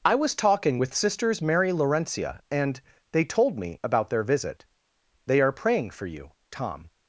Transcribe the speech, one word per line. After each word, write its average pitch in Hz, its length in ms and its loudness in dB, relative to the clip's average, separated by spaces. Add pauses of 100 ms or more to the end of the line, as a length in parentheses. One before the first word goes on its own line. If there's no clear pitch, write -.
"I 196 120 4
was 294 180 0
talking 196 460 2
with 127 180 -2
Sisters 214 460 0
Mary 180 320 2
Laurentia 143 640 -2 (100)
and. 139 300 -2 (320)
They 160 140 2
told 220 340 2
me 85 240 -8
about 113 260 0
their 113 140 0
visit. 107 420 -2 (600)
They 139 160 4
are 135 100 4
praying 208 380 0
for - 160 -10
you, 76 300 -12 (160)
Tom." 82 380 -8 (180)